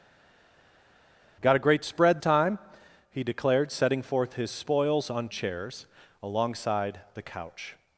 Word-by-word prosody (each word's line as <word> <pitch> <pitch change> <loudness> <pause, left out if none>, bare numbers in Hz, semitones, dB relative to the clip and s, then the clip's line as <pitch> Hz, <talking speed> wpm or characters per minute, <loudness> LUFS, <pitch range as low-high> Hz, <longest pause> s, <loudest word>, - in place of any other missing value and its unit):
"Got 130 +1 +6
a - - +4
great 150 +2 +3
spread 170 0 +4
time," 155 +5 +3 0.5
he 135 -7 -6
declared, 130 +3 +1
setting 130 0 +1
forth 130 -1 -2
his 120 -3 -5
spoils 145 -1 0
on 120 -1 -4
chairs 90 -5 -7 0.4
alongside 105 -2 -3
the 105 - -12
couch. - - -12
130 Hz, 120 wpm, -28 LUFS, 115-150 Hz, 0.5 s, Got